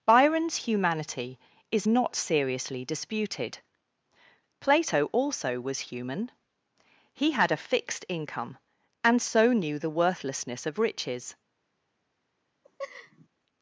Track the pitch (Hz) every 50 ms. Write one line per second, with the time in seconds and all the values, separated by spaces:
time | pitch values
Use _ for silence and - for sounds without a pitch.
0 | _ - 220 247 277 302 320 320 330 330 - - - 240 220 202 190 170 165 156
1 | 151 - - 135 123 127 127 _ _ _ _ _ _ _ - 214 - 214 226 254
2 | 240 - - - - - 170 147 139 131 127 127 - - 135 127 127 - 160 -
3 | - _ 220 214 214 - - - 123 - - - _ _ _ _ _ _ _ _
4 | _ _ _ _ _ _ _ _ _ _ _ _ - 269 277 330 320 - - 147
5 | 147 - - 233 269 294 - - - 131 123 123 120 135 135 - - - 123 120
6 | 123 127 135 175 226 247 _ _ _ _ _ _ _ _ _ _ _ _ _ _
7 | _ _ _ - 277 311 294 233 185 165 156 - - - - - - - - -
8 | - - 180 165 151 - - 123 120 123 131 - _ _ _ _ _ _ _ _
9 | - 233 240 240 - - - 226 220 247 254 220 170 151 147 147 165 160 151 165
10 | 170 180 180 - - 135 135 - - 127 120 - - 156 147 208 226 220 - -
11 | - 143 123 123 - - - _ _ _ _ _ _ _ _ _ _ _ _ _
12 | _ _ _ _ _ _ _ _ _ _ _ _ _ - _ _ 539 539 - -
13 | - _ _ _ - _ _ _ _ _ _ _